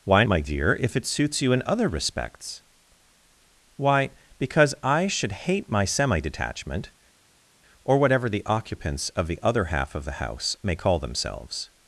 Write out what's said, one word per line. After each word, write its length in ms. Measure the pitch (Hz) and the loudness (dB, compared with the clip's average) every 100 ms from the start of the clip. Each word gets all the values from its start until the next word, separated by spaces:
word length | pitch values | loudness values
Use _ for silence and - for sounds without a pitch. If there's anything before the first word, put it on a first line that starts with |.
"Why 200 | - 95 113 | 6 6 6
my 140 | 87 | 2
dear, 360 | 73 71 76 - | 0 0 0 2
if 160 | - 131 | 0 -2
it 100 | - | -4
suits 340 | - 147 147 | -2 0 0
you 140 | 131 | 2
in 80 | 127 | 2
other 260 | - 208 220 | 0 -2 0
respects?" 760 | 78 - - 58 - - - _ _ _ _ _ _ _ _ _ _ _ - | -2 -4 -6 -10 -12 -16 -16 _ _ _ _ _ _ _ _ _ _ _ -2
"Why, 320 | 139 139 135 - _ - | 2 2 0 -6 _ -6
because 360 | 135 - 147 - | 0 4 4 4
I 240 | 123 151 196 | 0 2 0
should 380 | - 110 98 - | -2 -4 -4 -2
hate 240 | 196 - | -2 0
my 160 | 104 95 | 0 2
semi 340 | - 139 85 | 2 2 2
detachment, 720 | 71 - 58 - - 76 - _ _ _ _ _ _ _ _ _ | 0 -4 -6 -6 -8 -8 -8 _ _ _ _ _ _ _ _ _
or 160 | - 139 | 0 4
whatever 300 | 139 131 120 | 4 4 2
the 140 | 101 - | -2 0
occupants 600 | 110 - - - 73 - | -2 -2 -8 -6 -4 -4
of 180 | - 82 | -4 -4
the 100 | 85 | 0
other 220 | 107 120 | 0 0
half 280 | 82 78 67 | 0 -2 -4
of 120 | 80 | -6
the 120 | 71 69 | -8 -8
house 400 | 60 58 - - | -8 -6 -8 -4
may 120 | 98 | -4
call 220 | 82 101 85 | -2 0 0
themselves." 720 | 65 - - 50 - - - _ | -2 -6 -6 -10 -12 -12 -14 _